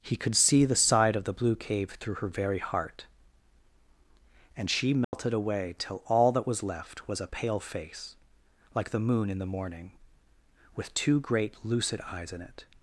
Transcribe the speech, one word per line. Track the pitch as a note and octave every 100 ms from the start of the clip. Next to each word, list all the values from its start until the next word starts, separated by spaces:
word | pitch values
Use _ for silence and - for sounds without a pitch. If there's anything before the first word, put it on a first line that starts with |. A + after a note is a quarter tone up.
He | - A2+
could | B2+
see | A2+ - C#3+
the | C#3
side | B2 - A2+ A2
of | G#2
the | G2
blue | G2+ A#2
cave | A2+ - G#2 G2 -
through | -
her | G2+ G2+
very | F2+ G2 F#2+
heart. | - F#2+ D#2+ - - _ _ _ _ _ _ _ _ _ _ _ _ - _ -
And | G2
she | - B2+
melted | C#3 A#2 - B2
away | A2+ G#2 G2+ F2+ F2
till | - F#2+ -
all | A2+ A#2+
that | B2 B2
was | A2+
left | G2 E2 - - -
was | G2+
a |
pale | F2+ - A#2 G#2
face, | - F#2 D#2+ - - - _ _ _ _ _
like | A2+ G#2
the | A2
moon | A2+ A#2+ G#2
in | F#2+
the | F#2+
morning, | F#2+ F#2 E2+ F2+ - - _ _ _ _ _ - -
with | -
two | - - D3
great | C#3 A#2 G#2+ -
lucid | A2 A#2 - A2+
eyes | - F2+ E2+
in | F2
it. | F2+ - - -